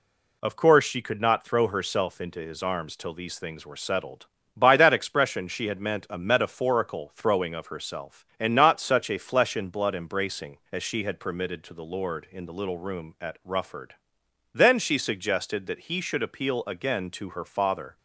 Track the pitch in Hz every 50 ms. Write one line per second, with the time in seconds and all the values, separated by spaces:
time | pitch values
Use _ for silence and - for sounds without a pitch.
0 | _ _ _ _ _ _ _ _ - 110 - - - 160 156 143 - - - 127
1 | - - 110 101 110 113 113 - - - - 117 117 101 98 98 87 - - 107
2 | 95 85 - - 92 87 - 87 80 80 78 78 92 92 92 87 80 76 - -
3 | - 87 80 87 90 85 - - - 82 80 78 - 76 71 - - - 98 92
4 | - 65 - _ - _ _ _ _ _ _ 107 127 127 135 135 160 160 127 214
5 | - - - 147 135 127 - 104 92 87 - - 117 104 101 92 101 107 107 101
6 | - - 104 87 87 104 123 127 107 - - - 131 127 123 117 104 - - 82
7 | 73 - _ - - 113 104 92 90 82 82 82 80 - 80 73 - - 87 76
8 | 71 69 _ - _ _ _ _ 113 113 117 127 147 160 - - - - 131 120
9 | - - 104 92 - - - 127 120 - - 113 98 92 87 104 101 101 95 87
10 | 85 78 98 98 98 95 - - 78 71 69 _ _ _ - 92 - - - 113
11 | 98 104 90 _ - 98 87 87 92 87 90 80 - - 87 82 80 80 90 95
12 | 95 87 82 76 - _ 95 95 90 82 82 92 104 92 90 85 87 98 95 87
13 | 80 80 82 _ 87 82 - _ _ 90 92 95 90 - - 73 64 _ - _
14 | _ _ _ _ _ _ _ _ _ _ _ - 180 240 254 226 - - 151 131
15 | - - 110 92 87 104 98 90 - - 110 101 95 92 90 - - - 170 185
16 | 170 - - 139 113 98 - - 135 135 131 120 - 104 95 85 - 135 123 101
17 | 92 90 - - 104 90 - 90 85 - _ - 98 95 95 85 69 67 - _